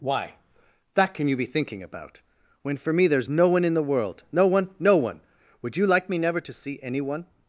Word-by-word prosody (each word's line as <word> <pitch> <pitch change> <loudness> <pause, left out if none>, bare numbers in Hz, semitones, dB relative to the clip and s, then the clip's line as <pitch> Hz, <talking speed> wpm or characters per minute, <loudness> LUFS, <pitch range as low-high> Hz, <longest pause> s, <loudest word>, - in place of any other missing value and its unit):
"Why, - - -3 0.6
that 190 -1 +3
can 150 -2 -2
you 135 -1 0
be 125 - -2
thinking 120 -6 -4
about! 85 - -16 0.4
When 140 0 -3
for 140 +4 -4
me 180 +3 +4
there's 140 -7 +1
no 170 +5 +4
one 180 0 +3
in 165 - +1
the 160 -1 +1
world, 140 -3 -3
no 190 +2 +5
one, 190 0 +2
no 200 -1 +6
one!... 160 - -1 0.4
Would 120 +5 -8
you 200 +3 +2
like 185 -1 +3
me 180 -3 -2
never 170 +1 0
to - - -13
see 140 -1 -10
anyone?" 140 +5 -5
160 Hz, 225 wpm, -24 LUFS, 140-180 Hz, 0.6 s, no